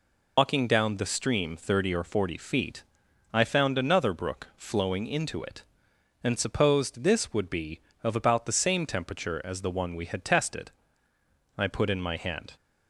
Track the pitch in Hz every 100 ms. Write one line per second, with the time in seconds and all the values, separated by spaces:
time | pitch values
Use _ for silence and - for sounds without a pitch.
0 | _ _ _ - 135 143 120 113 110 101
1 | 107 - 131 113 80 82 - 98 95 87
2 | 87 107 92 80 - 139 92 - - _
3 | _ _ _ 113 117 147 139 135 131 185
4 | 120 85 82 - - _ - 104 95 92
5 | 113 147 156 87 - - _ _ _ _
6 | _ _ 123 120 - - 147 143 127 117
7 | 147 226 - 107 92 87 78 80 _ _
8 | 117 110 127 117 - - 180 185 165 95
9 | 85 82 - 80 92 92 95 90 87 85
10 | 85 98 - 170 - - - _ _ _
11 | _ _ _ _ _ - 98 - 104 95
12 | 87 85 92 78 - - _ _